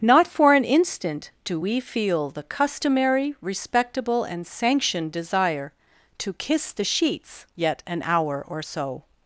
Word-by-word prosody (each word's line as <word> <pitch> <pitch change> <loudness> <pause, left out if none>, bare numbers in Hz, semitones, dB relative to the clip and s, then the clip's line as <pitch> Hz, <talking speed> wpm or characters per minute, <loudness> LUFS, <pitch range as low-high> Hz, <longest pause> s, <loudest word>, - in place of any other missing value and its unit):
Not 255 +9 +8
for 290 -4 +6
an 280 - +6
instant 235 - +1
do 170 -3 -3
we 205 +10 -1
feel 185 - -2
the 150 +1 -11
customary 280 - +1
respectable 240 +4 -1
and 175 -3 -7
sanctioned 235 - +1
desire 165 -4 -1 0.5
to 195 -3 -5
kiss 305 - -1
the 205 - -4
sheets 315 - -1
yet 160 -4 -1
an 175 -2 -5
hour 155 -4 0
or 155 - -7
so. 140 -4 -7
195 Hz, 145 wpm, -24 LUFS, 165-265 Hz, 0.5 s, Not